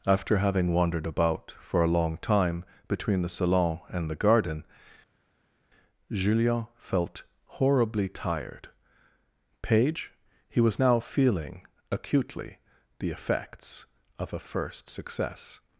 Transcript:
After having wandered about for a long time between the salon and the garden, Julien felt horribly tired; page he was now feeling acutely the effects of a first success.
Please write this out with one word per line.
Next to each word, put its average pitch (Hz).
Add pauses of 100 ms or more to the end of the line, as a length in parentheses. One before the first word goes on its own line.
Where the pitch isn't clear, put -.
After 98
having 95
wandered 85
about 82
for -
a 82
long 82
time 90 (220)
between 98
the 87
salon 87
and 85
the 78
garden, 98 (1500)
Julien 113
felt - (220)
horribly 113
tired; 80 (920)
page 127 (360)
he -
was 117
now 123
feeling 98 (240)
acutely - (420)
the 90
effects - (320)
of 90
a 82
first -
success. - (200)